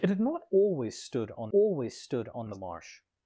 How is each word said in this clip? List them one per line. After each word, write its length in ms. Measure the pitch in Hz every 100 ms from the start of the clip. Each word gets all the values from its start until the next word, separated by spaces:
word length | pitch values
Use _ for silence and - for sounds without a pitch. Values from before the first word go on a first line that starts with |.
It 80 | 185
had 100 | 196
not 220 | 233 339 -
always 460 | 190 202 156 110 -
stood 340 | - 127 107 -
on 160 | 110
always 440 | 202 214 160 113 -
stood 320 | - 127 110
on 160 | 123 110
the 80 | 98
marsh. 460 | 92 85 - - _ _